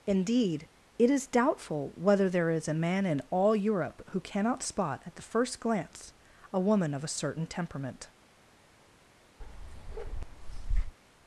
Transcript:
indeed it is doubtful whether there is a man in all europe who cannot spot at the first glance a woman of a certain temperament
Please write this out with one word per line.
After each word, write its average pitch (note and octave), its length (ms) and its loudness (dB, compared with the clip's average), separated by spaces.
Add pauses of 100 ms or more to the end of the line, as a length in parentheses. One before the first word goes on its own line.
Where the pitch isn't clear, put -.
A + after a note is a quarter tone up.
indeed F#3+ 600 2 (300)
it A#3+ 120 6
is C#4 180 2
doubtful E3+ 680 0
whether G3 340 4
there F3 200 2
is E3 180 0
a D#3 60 -2
man E3+ 320 0
in D3 240 2
all G3 260 4
europe F#3+ 460 0 (100)
who F#3 80 -2
cannot G#3 440 -2
spot D3+ 420 -4
at E3+ 100 -14
the F#3 60 -14
first - 380 -2
glance - 540 -4 (400)
a F#3+ 60 0
woman F#3 340 2
of C#3 100 -6
a D#3 80 -8
certain D#3+ 360 -4
temperament C#3 640 -8 (3250)